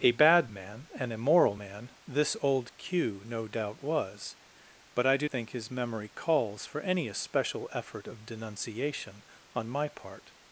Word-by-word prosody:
A 120 - +8
bad 155 +1 +8
man, 105 - -12
an 125 -3 -3
immoral 120 +1 +5
man, 105 +4 -11 0.2
this 150 +2 +3
Old 135 -3 +2
Q. 115 - -1
no 115 -2 -5
doubt 110 +3 -4
was, 120 -10 -2 0.6
but 125 +1 +2
I 135 +1 +6
do 150 +1 0
think 125 -6 -4
his 115 -3 -6
memory 120 -4 -3
calls 115 -8 0
for 150 - -5
any 185 -2 +1
especial 105 - -1
effort - - -6
of 110 -1 -12
denunciation 110 0 -5 0.3
on 110 - -2
my 145 +4 -1
part. - - -14
120 Hz, 160 wpm, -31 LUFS, 105-145 Hz, 0.6 s, A